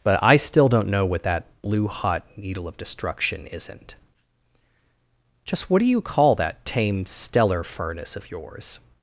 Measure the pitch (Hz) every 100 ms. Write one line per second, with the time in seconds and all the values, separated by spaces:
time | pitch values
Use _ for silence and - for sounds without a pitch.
0 | 104 95 110 147 - 160 139 117 98 98
1 | 95 87 95 85 - _ 104 107 104 -
2 | 101 82 - - 98 92 85 - 85 -
3 | 90 - - 80 80 85 - - - -
4 | _ _ _ _ _ _ _ _ _ _
5 | _ _ _ _ - - - 185 247 247
6 | - - 147 113 82 - - 123 107 95
7 | 95 - - 120 107 90 85 - 82 82
8 | 85 - - 85 76 - - - _ _